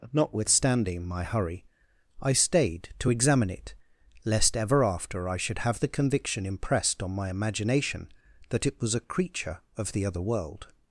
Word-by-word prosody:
Notwithstanding 110 - +3
my 90 0 -5
hurry, 90 -2 -3 0.6
I 135 0 +1
stayed 125 - +3
to 125 - +2
examine 120 -3 +4
it, 90 - -13 0.5
lest 110 +2 +4
ever 135 +5 +4
after 90 -1 -3
I 90 - -3
should 105 +5 -3
have 120 -3 -1
the 150 - 0
conviction 140 -7 -1
impressed 95 +1 0
on 95 0 -6
my 95 -1 -4
imagination 110 +7 -1 0.4
that - - -1
it 140 - -3
was 115 -1 0
a 120 - -1
creature 185 -2 -4 0.2
of 110 -4 -4
the 100 -2 -2
other 90 -3 -4
world. 100 -6 -5
110 Hz, 160 wpm, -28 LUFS, 95-125 Hz, 0.6 s, examine